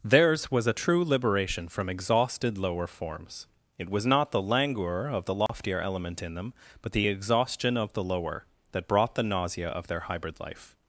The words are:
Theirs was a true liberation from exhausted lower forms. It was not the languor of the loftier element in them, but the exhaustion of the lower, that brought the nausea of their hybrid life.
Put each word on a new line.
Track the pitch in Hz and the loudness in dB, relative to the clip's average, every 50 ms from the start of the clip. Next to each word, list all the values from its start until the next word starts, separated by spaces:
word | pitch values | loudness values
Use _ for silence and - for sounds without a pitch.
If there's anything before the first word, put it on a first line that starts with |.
| - | 4
Theirs | 107 123 147 170 165 156 151 - - | 6 6 8 8 6 4 0 -2 0
was | 135 120 110 | 0 2 2
a | 117 110 | 2 0
true | - - - 170 175 175 | 0 2 2 2 2 4
liberation | 160 139 127 123 113 98 98 95 92 - - 85 | 2 2 2 4 2 2 2 2 0 -2 -6 -6
from | 82 - - 98 | -6 -4 -4 -2
exhausted | 92 92 92 92 - 113 113 123 123 - - - 120 104 | -2 -4 -6 0 2 4 4 4 2 -2 -2 -2 -2 -2
lower | 98 95 92 87 87 87 | 0 -2 -2 0 -2 -4
forms. | 87 - - 87 80 78 - - - - - - _ _ _ _ _ _ | -6 -6 -8 -8 -8 -8 -10 -12 -14 -16 -18 -18 _ _ _ _ _ _
It | - 92 | -10 -6
was | 90 98 104 107 | -2 -2 0 4
not | 127 135 143 147 - | 4 4 4 4 2
the | - 104 | 0 0
languor | 95 98 117 127 143 143 131 107 92 87 87 90 117 | 2 2 2 2 2 0 0 -2 -2 -2 -2 -2 -4
of | 147 135 95 - | -2 -4 -4 -2
the | - 95 | -2 0
loftier | 101 104 110 - - - 104 92 90 | 0 0 0 0 -4 -4 -4 -2 -2
element | 82 98 95 92 87 87 87 - 92 | -2 -2 -4 -4 -4 -6 -6 -8 -8
in | 85 82 | -8 -8
them, | 87 95 123 - - - - - - | -8 -8 -10 -12 -16 -20 -20 -20 -12
but | - 107 - | -10 -2 0
the | 110 104 | 2 2
exhaustion | 104 98 95 98 110 117 117 127 - - - - 120 123 | 2 0 -2 0 2 2 2 2 0 -2 -2 0 0 0
of | 120 107 104 | 0 -2 -2
the | - 107 92 | -2 -4 -2
lower, | 92 92 90 85 78 - - - _ _ _ _ _ | 0 -2 -2 -2 -4 -6 -8 -12 _ _ _ _ _
that | - 95 90 - | -6 -6 -2 2
brought | 104 101 113 120 - | 4 4 4 4 0
the | - | -2
nausea | 117 107 101 92 90 87 - - 85 85 | -2 0 0 0 -2 -2 -4 -4 -6 -4
of | - 90 87 - | -4 -6 -6 -4
their | 87 82 | -6 -6
hybrid | - - 90 82 85 82 78 - | -4 -6 -6 -6 -6 -8 -10 -10
life. | - - - - - - _ _ _ | -12 -12 -12 -14 -18 -20 _ _ _